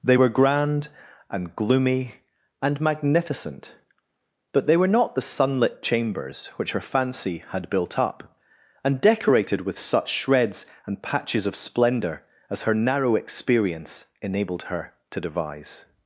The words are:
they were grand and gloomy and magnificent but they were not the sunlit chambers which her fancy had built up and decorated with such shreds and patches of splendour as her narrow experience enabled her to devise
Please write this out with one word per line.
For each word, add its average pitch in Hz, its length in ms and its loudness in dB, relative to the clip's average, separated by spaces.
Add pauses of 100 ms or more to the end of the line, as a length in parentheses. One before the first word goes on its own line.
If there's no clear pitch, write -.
they 127 140 6
were 127 140 6
grand 143 600 2 (400)
and 90 260 -6
gloomy 127 600 0 (480)
and 143 160 0
magnificent 151 960 -2 (760)
but 131 120 2
they 165 120 6
were 185 100 4
not 214 280 2
the 131 60 0
sunlit 135 600 0
chambers 95 640 -2 (100)
which 98 140 -4
her 98 100 -4
fancy 127 680 -2
had 92 200 -6
built 92 300 -2
up - 380 -4 (480)
and 139 160 0
decorated 123 600 4
with 92 140 -4
such - 320 0
shreds 123 560 2 (220)
and 98 160 -6
patches - 440 -2
of 95 80 -2
splendour 120 680 0 (260)
as 101 140 -2
her 110 100 2
narrow 123 440 2
experience 95 920 0 (140)
enabled 95 420 -4
her 85 300 -8 (180)
to - 80 -6
devise 76 680 -6 (180)